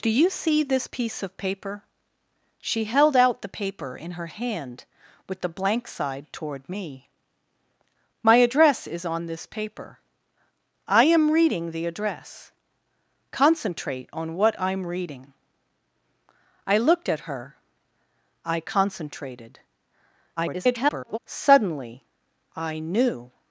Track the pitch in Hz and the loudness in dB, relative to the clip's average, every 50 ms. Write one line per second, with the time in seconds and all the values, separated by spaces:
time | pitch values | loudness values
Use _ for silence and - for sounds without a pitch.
0 | - 226 214 247 320 381 - - - 320 302 302 294 262 269 262 - - - - | 0 0 2 4 2 2 0 -2 -2 0 2 2 2 2 0 -2 -2 -4 -6 -6
1 | 240 226 - - 202 180 _ - - 190 196 196 - 196 202 202 _ _ _ _ | -4 -4 -4 -6 -8 -8 _ -6 -6 -6 -6 _ -8 -10 -10 -10 _ _ _ _
2 | _ _ _ _ _ _ _ _ _ _ _ _ - - - 226 220 208 220 277 | _ _ _ _ _ _ _ _ _ _ _ _ -8 -4 -2 -2 -2 0 4 4
3 | 294 311 254 254 247 254 240 - - 196 - - 208 196 - - 156 127 131 - | 4 6 6 6 4 4 2 -2 -10 -12 -8 -6 -6 -6 -6 -6 -10 -10 -8 -10
4 | 156 175 175 170 170 165 - 202 240 247 220 165 139 127 120 - - _ _ _ | -10 -10 -8 -8 -10 -10 -8 -6 -6 -4 -4 -6 -6 -8 -10 -14 -16 _ _ _
5 | _ - _ _ _ - 190 - - 170 165 - 190 190 220 240 233 - - - | _ -20 _ _ _ -10 -6 -4 -4 -6 -4 -2 -2 0 0 -2 _ -8 -6 -4
6 | 156 139 135 139 151 _ - - 160 151 143 131 131 - 180 208 196 156 135 123 | -4 -2 -4 -6 -10 _ -12 -8 -8 -6 -6 -8 -8 -8 -8 -8 -8 -8 -10 -14
7 | _ _ _ _ _ _ _ _ _ _ _ _ _ _ _ _ _ _ _ _ | _ _ _ _ _ _ _ _ _ _ _ _ _ _ _ _ _ _ _ _
8 | _ _ _ _ - 220 226 247 247 240 240 277 320 302 254 - - - 147 170 | _ _ _ _ 6 6 8 8 6 4 6 6 6 6 6 2 -6 -8 -8 -6
9 | 180 170 165 165 170 165 165 160 - _ - 220 214 208 _ - 123 - 123 _ | -4 -4 -4 -4 -4 -6 -8 -8 -10 _ -8 -8 -8 -8 _ -14 -16 -16 -16 _
10 | _ _ _ _ _ _ _ _ _ _ _ _ _ _ _ _ _ - 190 214 | _ _ _ _ _ _ _ _ _ _ _ _ _ _ _ _ _ 2 4 4
11 | 262 320 339 320 311 302 311 330 330 311 220 170 170 170 160 165 165 170 165 202 | 6 6 6 4 4 4 4 4 4 4 2 0 -4 -4 -6 -4 -6 -6 -4 -4
12 | 208 208 170 135 - - - - - - _ _ _ _ _ _ _ _ _ _ | -6 -6 -6 -8 -14 -18 -20 -20 -20 -20 _ _ _ _ _ _ _ _ _ _
13 | _ _ _ _ _ _ - - 269 311 330 - - 202 165 - - 160 131 127 | _ _ _ _ _ _ 0 4 4 4 4 2 0 -4 -4 -4 -6 -6 -6 -6
14 | 127 _ - 165 165 160 160 180 202 226 - - 185 185 190 190 185 175 175 180 | -8 _ -8 -6 -6 -6 0 2 2 2 2 0 -4 -4 -4 -4 -6 -6 -6 -6
15 | 180 160 143 127 131 135 _ _ _ _ _ _ _ _ _ _ _ _ _ _ | -6 -8 -10 -14 -16 -20 _ _ _ _ _ _ _ _ _ _ _ _ _ _
16 | _ _ _ _ _ _ _ _ _ _ _ _ _ - 202 214 233 277 349 339 | _ _ _ _ _ _ _ _ _ _ _ _ _ 2 2 4 6 4 4 4
17 | _ - 160 151 - 165 143 123 123 139 _ _ _ _ _ _ _ _ _ _ | _ -2 -2 -2 -4 -8 -8 -8 -8 -12 _ _ _ _ _ _ _ _ _ _
18 | _ _ _ _ _ _ _ _ _ 170 165 170 165 - - 208 190 202 - - | _ _ _ _ _ _ _ _ _ -2 -2 -2 -4 0 2 2 2 2 0 -8
19 | 156 147 - - 147 135 127 123 117 117 131 - _ _ _ _ _ _ _ _ | -8 -8 -8 -10 -10 -10 -10 -12 -16 -18 -20 -20 _ _ _ _ _ _ _ _
20 | _ _ _ _ _ _ _ 165 165 160 139 180 - 254 247 233 240 294 - 135 | _ _ _ _ _ _ _ -4 -4 -4 -4 0 0 0 0 2 -2 -2 -2 -2
21 | 123 _ 196 226 _ - - - - - 277 269 220 185 156 143 127 117 117 135 | -8 _ -8 -8 _ -10 -14 -2 6 8 8 8 8 0 -4 -4 -8 -10 -14 -18
22 | _ _ _ _ _ _ _ _ _ _ _ 160 165 160 156 160 156 160 180 220 | _ _ _ _ _ _ _ _ _ _ _ -8 -6 -6 -6 -6 -6 -2 0 2
23 | 262 247 156 120 120 123 _ _ _ _ | 2 2 0 -4 -10 -16 _ _ _ _